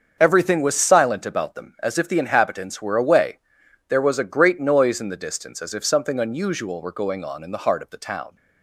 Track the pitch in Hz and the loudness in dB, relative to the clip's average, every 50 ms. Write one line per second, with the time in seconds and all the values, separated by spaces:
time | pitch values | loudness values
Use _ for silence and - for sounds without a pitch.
0 | _ _ _ _ 160 165 180 185 175 - 180 160 139 143 135 - - - 190 170 | _ _ _ _ 4 4 6 4 4 2 0 2 2 0 0 0 4 6 6 6
1 | 143 123 110 98 - 107 85 90 80 - _ - - - _ - - 117 117 170 | 6 4 0 -4 -6 -4 -4 -4 -4 -4 _ -16 -16 -16 _ -6 -6 -4 -2 -2
2 | 165 - 185 165 139 110 131 120 110 - - - 95 95 - - 107 101 101 117 | -4 -2 -2 -4 -2 2 2 2 2 2 -2 -10 -10 -12 -12 -10 -4 0 0 0
3 | 123 139 170 - 78 62 - _ _ _ _ _ _ _ _ _ _ _ 135 135 | 4 6 6 6 4 2 -4 _ _ _ _ _ _ _ _ _ _ _ 0 2
4 | 135 143 135 135 123 95 - 135 170 180 175 180 139 143 147 139 131 123 113 - | 2 2 0 0 -6 -4 2 4 4 4 4 0 -2 2 4 4 4 2 0 -4
5 | 113 101 92 90 87 78 - - - - - - 82 85 107 104 - - 151 147 | -6 -8 -8 -8 -10 -10 -10 -10 -12 -14 -14 -12 -12 -10 -10 -6 -2 0 0 0
6 | - 147 139 127 117 113 117 156 202 196 165 - 120 92 87 85 78 90 - - | 0 -2 -4 -2 -4 -4 -4 -4 -4 -4 -4 -4 -6 -8 -8 -8 -10 -10 -6 -4
7 | 104 95 95 95 82 71 69 73 80 87 101 101 - 120 92 80 73 _ - - | -4 -4 -4 -6 -8 -10 -10 -12 -10 -12 -12 -4 -2 -2 -2 -2 -4 _ -16 -16
8 | - - 101 82 67 - _ _ _ _ _ _ | -10 -8 -8 -8 -10 -12 _ _ _ _ _ _